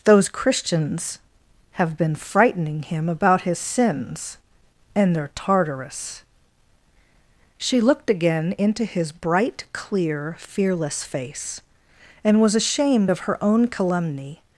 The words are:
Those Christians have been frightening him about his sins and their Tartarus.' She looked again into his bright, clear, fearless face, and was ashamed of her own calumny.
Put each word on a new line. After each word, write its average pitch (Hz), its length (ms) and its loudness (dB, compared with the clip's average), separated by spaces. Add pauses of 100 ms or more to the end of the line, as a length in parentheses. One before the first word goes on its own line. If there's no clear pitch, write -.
Those 202 260 6
Christians - 880 -2 (540)
have 160 240 -2
been 156 180 0
frightening 165 680 0
him 156 240 -4
about 185 340 2
his 175 180 -2
sins 160 800 -2 (580)
and 190 200 4
their 147 200 -4
Tartarus.' 151 880 -4 (1300)
She - 220 0
looked 254 300 2
again 165 480 0
into 214 280 0
his 170 260 -4
bright, 175 600 -2
clear, 160 680 -4
fearless 180 640 -4
face, - 580 -10 (640)
and 214 180 4
was 220 140 4
ashamed 226 560 2
of 180 120 0
her - 220 -4
own 220 240 2
calumny. 170 760 -4 (160)